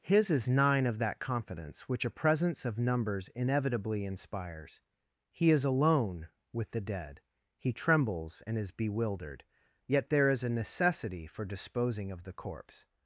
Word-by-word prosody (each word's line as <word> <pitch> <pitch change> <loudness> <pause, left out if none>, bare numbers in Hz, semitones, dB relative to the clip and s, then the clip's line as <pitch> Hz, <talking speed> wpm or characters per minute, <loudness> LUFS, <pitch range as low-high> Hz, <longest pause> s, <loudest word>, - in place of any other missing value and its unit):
His 205 0 +5
is 130 -6 +2
nine 135 0 +5
of 115 -3 -1
that 110 -2 -2
confidence 105 - -6
which 125 0 -1
a - - 0
presence 160 +2 +1
of 115 -2 -3
numbers 115 -6 0
inevitably 125 -5 -1
inspires. 90 -5 -8 0.5
He 165 -1 +4
is 150 -3 +5
alone 130 - +2 0.2
with 115 -2 -5
the 115 - -3
dead. 95 -9 -7 0.4
He 130 - -1
trembles 110 - +1
and 110 0 -2
is 105 -4 -4
bewildered. 100 - -4 0.4
Yet 140 +1 +1
there 140 -2 +5
is 130 -2 +2
a 120 - -1
necessity 115 - 0
for 105 +6 -8
disposing 105 +1 -3
of 90 -2 -11
the 95 0 -11
corpse. - - -12
115 Hz, 155 wpm, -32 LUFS, 95-135 Hz, 0.5 s, His